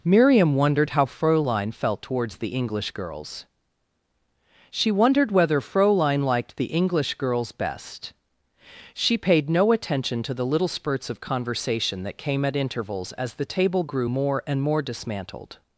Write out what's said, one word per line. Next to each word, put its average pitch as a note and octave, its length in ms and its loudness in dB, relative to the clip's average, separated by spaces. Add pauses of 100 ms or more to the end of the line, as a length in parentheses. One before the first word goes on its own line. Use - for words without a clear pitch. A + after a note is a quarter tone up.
Miriam G3+ 520 6
wondered C#3+ 360 2
how C#3+ 140 4
Fräulein C3 640 0
felt A2 300 -2
towards A#2+ 360 -4
the G#2 180 -6
English G#2+ 340 -4
girls. D2+ 560 -10 (1300)
She - 200 0
wondered A#3+ 400 4
whether D#3+ 300 4
Fräulein F3 640 2
liked B2 340 -2
the - 160 -2
English E3+ 420 0
girls A#2+ 360 -2
best... - 640 -8 (800)
She - 240 0
paid D#3 320 2
no F3+ 220 4
attention C3+ 520 -2
to C3+ 100 -6
the B2 120 -4
little D#3 220 0
spurts - 420 -6
of A#2 120 -8
conversation A#2 800 -4
that G2 140 -8
came C#3 260 -2
at C#3 140 -2
intervals G#2+ 560 -6
as B2+ 220 -8
the C#3+ 100 -4
table F#3 380 0
grew C3 260 -2
more C3+ 400 -2
and C#3 160 -2
more D3+ 180 0
dismantled. A#2 760 -8 (180)